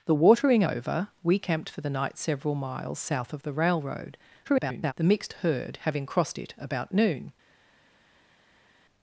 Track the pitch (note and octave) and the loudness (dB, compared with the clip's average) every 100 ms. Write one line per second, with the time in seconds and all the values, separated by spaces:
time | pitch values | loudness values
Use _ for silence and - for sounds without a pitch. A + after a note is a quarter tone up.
0 | - D3+ E3+ A#3 C#4 A#3 F#3 A#2+ B2 C#3+ | 2 6 8 8 6 4 2 0 -2 -4
1 | G3+ _ E3+ G3 - D#3+ D#3 - D3 C#3 | -4 _ 0 0 0 -4 -4 -8 -6 -4
2 | C#3 - - C#3 D3+ C#3+ C3 C3 C#3 D3 | -4 -4 -4 -2 -2 -4 -6 -8 -8 -8
3 | - C#3 A#2+ C#3+ D3+ C#3 E3+ E3+ C#3 C3 | -4 -4 -4 -8 -6 0 0 0 -4 -8
4 | - - _ _ - C#4 C#3 C3 D3 - | -10 -16 _ _ -2 0 0 -4 -4 2
5 | E3 G#3 - - F3 C3 - - - C#3+ | 4 4 0 -4 -2 0 -4 -4 -4 -2
6 | C#3 - D#3 - A#2+ - C3 C3 - F#3+ | -2 0 0 -4 -12 -12 -6 -6 -2 2
7 | A3 C#3+ C#3+ _ _ _ _ _ _ _ | 2 0 -10 _ _ _ _ _ _ _
8 | _ _ _ _ _ _ _ _ _ _ | _ _ _ _ _ _ _ _ _ _